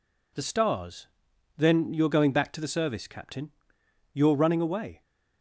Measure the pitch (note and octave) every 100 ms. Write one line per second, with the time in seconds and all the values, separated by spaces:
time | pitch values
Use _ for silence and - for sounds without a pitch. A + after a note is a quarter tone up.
0 | _ _ _ - - - A3 A2 F2 -
1 | - _ _ _ _ - D#3+ E3 D3+ D#3
2 | D#3 D#3 D3 C3+ - - D#3 E3+ D#3+ G#2+
3 | - - - C3 D#3 _ _ _ _ _
4 | _ C#3 D3 C#3+ D#3+ E3+ E3 F#3+ F#3+ E2+
5 | _ _ _ _